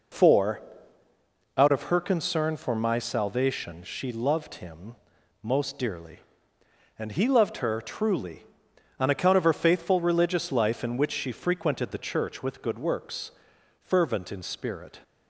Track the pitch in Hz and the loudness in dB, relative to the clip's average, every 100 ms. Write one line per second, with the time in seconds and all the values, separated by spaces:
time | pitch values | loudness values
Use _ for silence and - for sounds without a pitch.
0 | _ - 175 113 98 107 - - - _ | _ 6 8 8 4 -4 -10 -20 -20 _
1 | _ _ _ _ _ - 143 139 - 175 | _ _ _ _ _ 2 4 4 0 -2
2 | 175 175 - 160 156 156 - 113 113 120 | 0 -2 0 -2 -2 -2 -2 0 0 0
3 | - 120 101 117 135 - - 82 90 - | -2 -2 0 0 0 -2 -10 -12 -12 -8
4 | 131 113 123 156 - - 87 80 101 120 | -6 -2 0 0 -4 -14 -12 -12 -16 -16
5 | _ _ _ _ 110 139 139 - 123 85 | _ _ _ _ -2 -2 -2 -4 -6 -4
6 | 82 80 _ _ _ _ _ _ _ - | -12 -18 _ _ _ _ _ _ _ -10
7 | 110 107 247 262 196 - 117 110 - - | -6 0 4 4 4 0 -2 -2 -6 -2
8 | 220 170 90 80 - _ _ _ _ _ | 0 0 -2 -10 -20 _ _ _ _ _
9 | 131 139 180 190 160 156 165 175 - 185 | 0 2 4 6 4 4 2 2 2 0
10 | 170 170 170 170 - 127 110 120 117 123 | 2 2 2 0 0 2 2 0 -4 0
11 | 147 - 135 113 - 175 160 127 120 104 | -2 -2 -6 -4 -4 0 -2 -2 -4 -6
12 | - 160 98 - 131 - 120 110 160 107 | -4 -4 -4 -4 -8 -4 -4 -2 -2 -2
13 | - - - _ _ _ _ _ _ 185 | -4 -12 -12 _ _ _ _ _ _ 2
14 | 156 110 90 98 - - 123 87 85 - | 2 -2 -4 -10 -10 -8 -6 -6 -12 -20
15 | _ _ | _ _